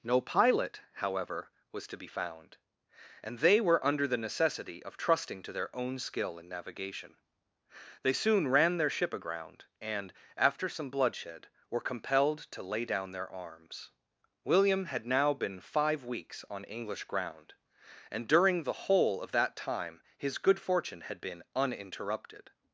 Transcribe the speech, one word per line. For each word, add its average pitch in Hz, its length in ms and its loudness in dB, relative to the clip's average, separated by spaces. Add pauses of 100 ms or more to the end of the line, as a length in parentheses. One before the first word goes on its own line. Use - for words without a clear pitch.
No 120 160 4
pilot, 180 640 2 (140)
however 92 540 -4 (240)
was 104 140 -8
to - 80 -8
be 92 120 -14
found; 82 520 -8 (640)
and 113 180 -8
they 196 220 6
were 170 240 2
under 143 220 2
the 117 180 0
necessity 104 560 -2
of - 160 -14
trusting 107 460 0
to 104 80 -10
their 92 240 -6
own 127 240 -4
skill 90 400 -6
in 85 80 -16
navigation. 90 680 -10 (840)
They 135 120 4
soon 202 340 4
ran 160 300 6
their 151 120 2
ship - 240 -2
aground, 82 520 -8 (140)
and, 104 320 -6 (240)
after 139 320 2
some 147 220 -6
bloodshed, 117 580 0 (220)
were 117 120 0
compelled 139 580 2 (100)
to 107 140 -10
lay 107 220 -2
down 98 260 -2
their 92 180 -6
arms. 82 600 -12 (520)
William 190 420 4
had 117 200 -6
now 135 260 4
been 101 280 -2
five 151 440 0
weeks 120 460 -8
on 98 140 -6
English 104 400 -6
ground; 82 500 -4 (560)
and 113 180 -6
during 175 360 4
the 123 240 -4
whole 120 340 4
of - 100 -8
that 123 260 0
time 87 440 -4 (160)
his 135 220 -4
good 185 220 6
fortune 165 400 -2
had 98 180 -8
been 87 240 -8 (120)
uninterrupted. 107 960 -4 (220)